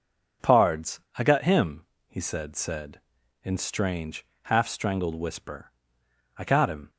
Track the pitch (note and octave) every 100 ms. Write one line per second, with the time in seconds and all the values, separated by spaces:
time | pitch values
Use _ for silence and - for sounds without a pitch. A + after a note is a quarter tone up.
0 | _ _ _ _ - A#2+ F#2+ D#2 D#2 -
1 | _ - B2 C#3+ D#3 F#3 F2 D2 _ _
2 | _ F#2 - E2+ D2+ D#2 - D#2+ D2 D2+
3 | _ _ _ _ F#2+ F#2 - - G2 F2
4 | D#2+ - _ _ - A2+ A#2 - G#2 F#2+
5 | F2 D#2+ E2 - - D2 - _ _ _
6 | _ _ _ - G2+ C#3 A#2+ D2+ D2